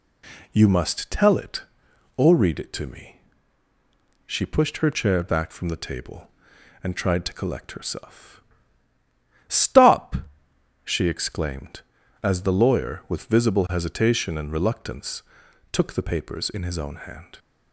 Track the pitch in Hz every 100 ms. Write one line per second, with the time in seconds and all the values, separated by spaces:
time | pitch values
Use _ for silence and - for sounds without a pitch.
0 | _ _ - - - 107 104 90 82 -
1 | - - 208 - - - - _ _ _
2 | _ - 147 170 92 71 - - 69 -
3 | - - _ _ _ _ _ _ _ _
4 | _ _ - - 90 - 156 - 156 -
5 | 107 90 87 82 80 - 87 80 - 65
6 | - 82 - _ _ - - _ 92 90
7 | 98 87 - - 95 64 - - - -
8 | - - - - _ _ _ _ _ _
9 | _ _ _ _ _ - - 262 254 -
10 | - - - - _ _ _ _ - -
11 | 90 80 - - 78 65 62 - _ _
12 | _ _ 104 92 95 92 123 110 62 73
13 | - 85 - 113 117 98 87 87 82 -
14 | 113 117 - 78 73 80 98 120 - 62
15 | - - _ - _ _ _ - - -
16 | - 82 - 85 - 98 90 85 73 76
17 | - 82 - - _ _ _